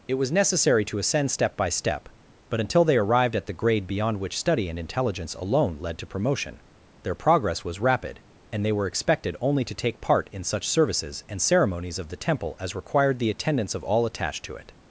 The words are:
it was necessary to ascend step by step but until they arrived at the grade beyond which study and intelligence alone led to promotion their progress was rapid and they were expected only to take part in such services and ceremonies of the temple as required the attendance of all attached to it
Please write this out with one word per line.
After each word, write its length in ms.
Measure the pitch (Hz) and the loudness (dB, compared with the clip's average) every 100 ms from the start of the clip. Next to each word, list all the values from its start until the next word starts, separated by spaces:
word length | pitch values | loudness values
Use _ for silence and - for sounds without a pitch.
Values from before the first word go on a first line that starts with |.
| - | -4
it 80 | |
was 160 | 131 131 | -2 2
necessary 520 | 180 196 185 151 117 | 2 2 2 4 4
to 120 | 104 104 | 2 -2
ascend 340 | 95 151 139 | 0 0 0
step 240 | - 117 | 0 0
by 140 | - 92 | 0 -2
step 400 | - 110 71 - - - - _ | 0 -2 -4 -8 -20 -20 -20 _
but 100 | 113 | -4
until 240 | 110 175 | 2 4
they 140 | 165 127 | 6 4
arrived 380 | 101 123 123 | 4 4 4
at 100 | 110 | 0
the 80 | - | -4
grade 320 | 82 113 110 | 0 2 2
beyond 340 | 92 98 110 104 | 0 -2 0 -2
which 180 | 95 - | -4 -2
study 300 | - 151 90 | 0 0 0
and 120 | 82 | -4
intelligence 560 | 82 - 127 90 80 | -4 -2 -2 -2 -8
alone 420 | - 95 135 117 76 | -6 0 2 2 -2
led 220 | 82 80 | -6 -8
to 120 | - | -8
promotion 520 | 95 117 135 - - - - _ - | -2 -2 -2 -4 -12 -20 -20 _ -10
their 100 | 101 | -6
progress 500 | 87 151 165 101 82 | 0 4 4 2 -2
was 160 | 87 92 | -6 0
rapid 420 | 123 127 67 - - - - | 2 2 -2 -12 -20 -20 -8
and 140 | 110 | -2
they 60 | 104 | 0
were 160 | 104 95 | 0 0
expected 500 | - - 156 92 - | -2 0 0 0 -2
only 240 | 131 143 | 0 0
to 120 | 117 | -2
take 260 | 101 123 - | -2 -4 -4
part 260 | - 120 - | 0 0 0
in 120 | 95 | -8
such 240 | 90 101 - | -4 -4 0
services 560 | - 139 87 73 71 - | 2 2 0 -6 -12 -10
and 100 | 98 | -4
ceremonies 600 | - 180 123 87 90 87 | 2 4 4 0 -6 -8
of 100 | 80 | -8
the 80 | 87 | -6
temple 380 | - 147 82 - | -2 -2 -4 -6
as 140 | 95 | -6
required 460 | - - 143 139 127 | -6 -2 2 2 2
the 100 | 113 | -2
attendance 460 | 101 - 143 98 | 0 0 0 0
of 80 | 92 | -4
all 240 | - 107 117 | 0 2 0
attached 360 | - 80 - | -2 -4 -4
to 100 | - | -12
it 180 | 62 - - - | -14 -14 -20 -20